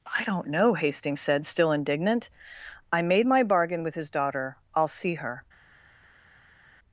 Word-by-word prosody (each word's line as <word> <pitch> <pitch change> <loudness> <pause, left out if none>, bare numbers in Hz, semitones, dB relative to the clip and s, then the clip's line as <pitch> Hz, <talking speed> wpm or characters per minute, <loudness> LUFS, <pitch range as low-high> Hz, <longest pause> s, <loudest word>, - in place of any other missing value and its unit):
"I - - -1
don't 195 -7 -4
know," 205 +11 +3
Hastings 145 -3 -1
said, 145 0 +1
still 165 0 +3
indignant. 150 +11 -1 0.6
"I 170 0 +2
made 185 +7 +3
my 260 0 +5
bargain 175 -5 +1
with 160 -1 -6
his 155 -3 -6
daughter. 140 -3 -3 0.2
I'll 160 0 +2
see 170 +4 -2
her." 120 -4 -9
165 Hz, 145 wpm, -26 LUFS, 145-185 Hz, 0.6 s, my